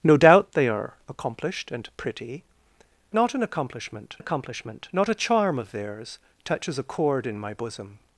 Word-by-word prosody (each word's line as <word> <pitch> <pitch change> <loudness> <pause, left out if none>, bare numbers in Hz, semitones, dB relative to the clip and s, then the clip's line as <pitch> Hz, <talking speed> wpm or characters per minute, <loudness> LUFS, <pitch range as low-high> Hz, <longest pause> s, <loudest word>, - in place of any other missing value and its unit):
No 155 -3 +8
doubt 180 +6 +9
they 135 - +4
are 105 -2 -3
accomplished - - -6
and - - -8
pretty; - - -9 0.7
not 235 +3 +3
an 265 - -2
accomplishment 150 - -6
accomplishment, 65 - -8
not 195 +4 +1
a 225 - +2
charm 205 - +2
of 120 - -9
theirs, 105 +2 -10 0.3
touches - - -3
a - - -3
chord 135 -4 -1
in 105 -4 -6
my 105 0 -8
bosom. 105 -2 -11
135 Hz, 160 wpm, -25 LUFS, -, 0.7 s, doubt